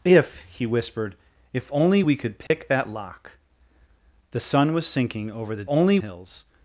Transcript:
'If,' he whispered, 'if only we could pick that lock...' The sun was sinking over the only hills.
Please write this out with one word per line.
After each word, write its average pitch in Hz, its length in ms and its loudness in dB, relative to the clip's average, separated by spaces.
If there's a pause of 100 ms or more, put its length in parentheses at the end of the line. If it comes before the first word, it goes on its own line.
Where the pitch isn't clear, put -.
'If,' 180 460 6
he - 160 -6
whispered, 113 500 -4 (380)
'if 127 180 -6
only 175 300 4
we 151 160 2
could 107 240 -6
pick - 300 -4
that 135 200 0
lock...' 104 440 -14 (960)
The - 80 -6
sun 143 340 0
was 165 140 -4
sinking 110 440 -4
over 110 240 -8
the 104 120 -10
only 180 320 2
hills. 92 460 -12 (200)